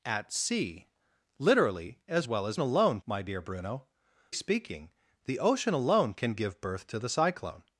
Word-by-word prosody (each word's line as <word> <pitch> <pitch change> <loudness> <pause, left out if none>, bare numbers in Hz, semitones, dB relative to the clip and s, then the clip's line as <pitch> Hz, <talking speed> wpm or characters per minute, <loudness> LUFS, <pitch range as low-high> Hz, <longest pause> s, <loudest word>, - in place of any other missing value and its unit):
"At - - -3
sea, 190 - -1 0.5
literally 90 +7 +3
as 170 -2 0
well 110 -4 -2
as 110 0 -3
alone, 125 -5 +4
my 100 -2 -3
dear 95 -1 -6
Bruno; 95 +9 -8 0.5
speaking, 95 - -3 0.3
the 130 -1 -3
ocean 245 -2 +3
alone 125 -6 +4
can 115 +4 -2
give 105 -2 -5
birth 95 0 -6
to 110 - -5
the 125 - -5
cyclone." 160 +8 0
110 Hz, 155 wpm, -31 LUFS, 95-135 Hz, 0.5 s, alone